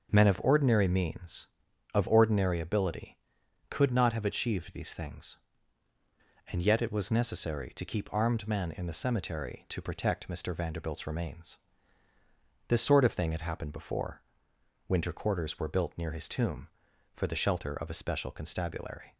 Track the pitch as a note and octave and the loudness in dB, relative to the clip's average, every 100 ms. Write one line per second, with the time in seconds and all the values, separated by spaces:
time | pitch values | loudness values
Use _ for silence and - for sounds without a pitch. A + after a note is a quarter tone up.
0 | _ G#2 G#2 F#2 B2+ D3 C3+ A2 F#2+ F#2 | _ 6 6 6 4 4 4 4 4 2
1 | E2+ - F2 - - _ _ _ _ G#2 | 0 -4 -8 -8 -10 _ _ _ _ 0
2 | G#2 A2+ A2+ G#2 F#2+ E2+ E2+ G#2 F#2+ - | 4 6 6 4 2 0 0 0 0 -4
3 | - _ _ _ _ _ _ - C#3 B2 | -12 _ _ _ _ _ _ 0 2 4
4 | A#2+ A2+ G2+ - A#2+ G2 - D#2 D2+ - | 2 2 -2 -2 0 -2 -4 -8 -6 -6
5 | D2+ D2+ - - _ _ _ _ _ _ | -8 -8 -10 -10 _ _ _ _ _ _
6 | _ _ _ _ - F2+ F2+ A2+ A#2+ G#2 | _ _ _ _ -6 0 4 4 2 0
7 | F#2+ A2+ A#2+ - E2 D2+ C2 - F2+ G#2 | 2 2 2 0 -2 -2 -6 -8 -4 -4
8 | - G#2+ A#2 A#2 G#2 G#2 F2 E2+ F2 - | -2 0 0 0 -2 -2 -2 -4 -2 0
9 | B2+ A#2 - D#2 C2+ - _ - - E2 | 0 -2 -2 -6 -6 -10 _ -8 -6 -2
10 | A2+ F#2 - F2 - F2 E2 D#2+ D#2+ D#2 | 0 -2 -4 -6 -4 -4 -4 -4 -6 -6
11 | - D#2+ E2 D#2+ - - _ _ _ _ | -6 -4 -6 -8 -10 -10 _ _ _ _
12 | _ _ _ _ _ _ _ A#2 - C#3+ | _ _ _ _ _ _ _ 2 6 6
13 | B2+ - E2 D#2+ E2 D#2+ D2+ D2 - - | 6 2 -2 -2 -4 -6 -6 -8 -6 -6
14 | - - _ _ _ _ _ _ - F2+ | -6 -10 _ _ _ _ _ _ 0 0
15 | F2 - G#2 F2+ D#2 - D#2 F#2 E2 - | 0 -4 -2 -2 -4 -4 -2 0 -2 -4
16 | E2 D#2 - - A2 C#2 C2+ _ _ _ | -6 -4 -4 -2 -2 -2 -12 _ _ _
17 | _ - F2 - - F2+ C#2+ D2 D#2 - | _ -6 -4 0 0 0 -2 -6 -4 -2
18 | - D#2+ - - E2+ - E2+ - - - | -2 -4 -6 -8 -6 -4 -4 -6 -10 -12
19 | - | -16